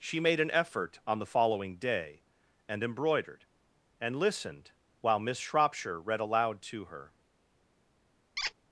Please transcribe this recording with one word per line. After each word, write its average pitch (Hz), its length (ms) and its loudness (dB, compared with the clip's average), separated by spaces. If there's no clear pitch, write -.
She - 160 -4
made 165 200 4
an 156 100 2
effort 120 560 0
on 110 140 0
the 104 100 -6
following 101 480 2
day, 87 460 -2
and 107 160 -4
embroidered, 120 640 -2
and 120 160 -4
listened 139 560 -2
while 110 180 4
Miss 120 180 -2
Shropshire 147 640 0
read 107 180 -2
aloud 110 440 0
to 104 120 -8
her. 76 280 -16